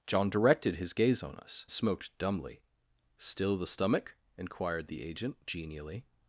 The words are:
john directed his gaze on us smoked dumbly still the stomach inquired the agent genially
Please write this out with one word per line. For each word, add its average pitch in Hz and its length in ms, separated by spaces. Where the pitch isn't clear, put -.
john 101 220
directed 107 480
his 87 160
gaze 120 300
on 71 140
us - 340
smoked - 460
dumbly 82 460
still 98 400
the 90 80
stomach - 500
inquired 85 500
the 78 160
agent 82 420
genially 80 640